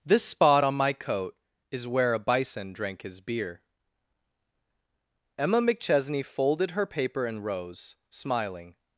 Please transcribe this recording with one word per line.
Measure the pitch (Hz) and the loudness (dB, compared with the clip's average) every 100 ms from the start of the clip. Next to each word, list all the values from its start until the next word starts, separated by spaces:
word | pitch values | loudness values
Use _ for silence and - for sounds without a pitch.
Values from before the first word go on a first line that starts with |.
This | 143 226 | 4 4
spot | - - 156 143 | 4 4 6 6
on | 139 | 4
my | 139 135 | 2 0
coat | 139 - 104 92 _ _ _ _ | -2 -4 -4 -4 _ _ _ _
is | 127 | -8
where | 120 127 123 | -2 0 2
a | 113 | 2
Bison | 101 127 131 113 95 | 2 0 0 -6 -8
drank | 92 101 95 | -6 -6 -6
his | 101 92 | -12 -10
beer." | 95 117 95 85 _ _ _ _ _ _ _ _ _ _ _ _ _ _ _ _ _ - | -6 -4 -4 -8 _ _ _ _ _ _ _ _ _ _ _ _ _ _ _ _ _ -4
Emma | 151 233 | 0 2
McChesney | 233 226 - 147 135 143 | 2 -2 2 2 2 -4
folded | 131 - 135 156 180 | -4 0 0 2 0
her | 170 | -2
paper | 196 156 131 139 | -4 -2 -2 -2
and | 120 110 | -4 -4
rose, | 104 95 90 87 - - _ | -4 -6 -6 -10 -14 -14 _
smiling. | - 139 120 104 90 87 _ _ | -12 -4 -2 -2 -8 -16 _ _